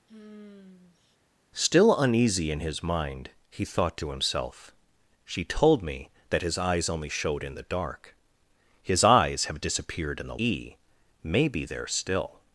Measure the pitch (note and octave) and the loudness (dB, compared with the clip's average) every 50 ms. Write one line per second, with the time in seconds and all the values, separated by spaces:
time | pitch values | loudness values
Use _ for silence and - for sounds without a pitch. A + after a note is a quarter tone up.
0 | _ _ A3 G#3+ G#3+ G#3+ G#3+ G#3 G#3 G#3 G3+ G3 G3 F#3+ F#3 F3+ F3+ F3+ F3+ _ | _ _ -20 -20 -18 -18 -18 -18 -18 -18 -20 -20 -20 -20 -20 -20 -20 -20 _ _
1 | _ _ _ _ _ _ _ _ _ _ _ - - - - E3 G3+ A#3 G3+ - | _ _ _ _ _ _ _ _ _ _ _ -4 -4 4 6 6 8 8 6 4
2 | C#3 B2+ A2+ A#2 A#2+ A#2 F#2+ F#2 D#2+ D#2 D2+ D2 E2+ D#2+ D2 - - E2 E2+ E2 | 4 4 4 4 4 4 2 0 -2 -2 -2 -2 -4 -6 -6 -4 -4 -2 -2 -2
3 | D2+ C#2 C2+ C2 C2 - _ _ _ _ - - G#2 - - - F2+ E2 - - | -2 -4 -6 -10 -12 -16 _ _ _ _ -8 -8 -8 -4 0 0 0 0 -2 -6
4 | E2 D2 C#2 C2 - - - D#2 A#1+ - - - - - _ _ _ _ _ _ | -8 -8 -6 -4 -4 -2 -2 -4 -6 -6 -10 -16 -20 -20 _ _ _ _ _ _
5 | _ _ _ _ _ - - - E2+ - - - D3 D#3 D#3+ A#2+ F2 D#2 C2+ B1+ | _ _ _ _ _ -10 -8 -8 -6 -4 0 4 6 6 6 4 2 -8 -8 -8
6 | - - _ _ _ _ - D#2 - E2+ D#2+ F#2 F2+ F2+ F2+ F2 E2+ - E2+ D#2+ | -12 -18 _ _ _ _ -2 0 0 -2 -2 -2 0 0 0 0 0 -2 -4 -4
7 | D2+ - - - - E2 D2 C#2+ D2 C#2 C2+ B1 - _ - F2+ F2+ C#2 A#1+ - | -6 -6 -6 -4 -2 -2 -2 -2 -6 -10 -10 -12 -8 _ -4 -4 -4 -6 -8 -12
8 | - - _ _ _ _ _ _ _ _ _ _ _ _ _ _ _ - F#2 F2 | -18 -20 _ _ _ _ _ _ _ _ _ _ _ _ _ _ _ 0 2 6
9 | - G#2 B2 A#2 E2+ C#2+ C#2 - - - D#2+ D2+ - E2 - - D#2 - - - | 8 8 8 8 6 2 -2 -4 -4 -6 -6 -4 -4 -4 -4 -4 -6 -8 -6 -6
10 | D#2+ D2 C#2+ - - B1+ B1 - A2+ A#2+ F#2+ C2 A#1 A#1+ - _ _ _ _ _ | -4 -4 -6 -8 -10 -10 -4 -2 0 0 0 -2 -6 -14 -18 _ _ _ _ _
11 | _ _ _ _ - D#2+ E2+ A#2+ D#3 D3+ A#2 D#2+ C#2 - C2+ B1 A#1+ - - - | _ _ _ _ -6 0 2 2 2 2 -2 -4 -6 -4 -6 -8 -6 -6 -6 -6
12 | - - F#2 F#2 - - - - _ _ | -2 -2 -2 -2 -2 -4 -10 -20 _ _